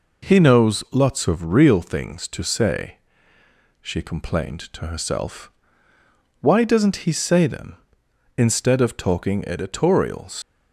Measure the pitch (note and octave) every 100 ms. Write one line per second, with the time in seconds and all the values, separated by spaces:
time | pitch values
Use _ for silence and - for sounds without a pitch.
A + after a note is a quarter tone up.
0 | _ _ - F#3+ D3+ A#2+ A2 G#2 - B2+
1 | C3+ - - E2+ E2 G#2 D#3 F#2+ - D#2+
2 | A1 E2 - - - - G#2+ A1 G1+ _
3 | _ _ _ _ _ _ _ _ - -
4 | - E2 - E2+ C#2 C#2+ - - E2 E2
5 | - - E2+ - - _ _ _ _ _
6 | _ _ _ _ B2 F3 A3+ A3+ G3+ -
7 | - D#3 - F3 D3+ - - - _ _
8 | _ _ _ - A#2 - B2+ C3 A#2+ -
9 | - F2 G2 G2 - F2 F#2+ - E3 F3
10 | B1+ G1+ F#2 - - _ _